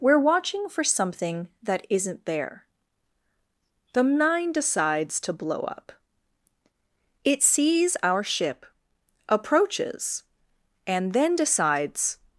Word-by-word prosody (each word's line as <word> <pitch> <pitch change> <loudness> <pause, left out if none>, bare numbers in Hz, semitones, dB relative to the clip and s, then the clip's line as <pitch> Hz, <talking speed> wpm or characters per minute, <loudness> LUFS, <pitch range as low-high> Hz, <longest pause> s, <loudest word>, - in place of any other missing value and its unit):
We're 280 +4 +6
watching 360 +7 +1
for 335 -3 -3
something 180 - -1
that 195 -5 -3
isn't 190 -3 -2
there. 160 -3 -6 1.3
The 250 - +3
mine 310 +5 +2
decides 155 - 0
to - - -4
blow 160 -2 -6
up. - - -9 1.3
It 275 -1 +2
sees 335 +5 +5
our 180 +3 +1
ship, - - -3 0.6
approaches, 390 - 0 0.6
and 185 0 -2
then 315 +7 +2
decides." 155 - +1
260 Hz, 100 wpm, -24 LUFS, -, 1.3 s, We're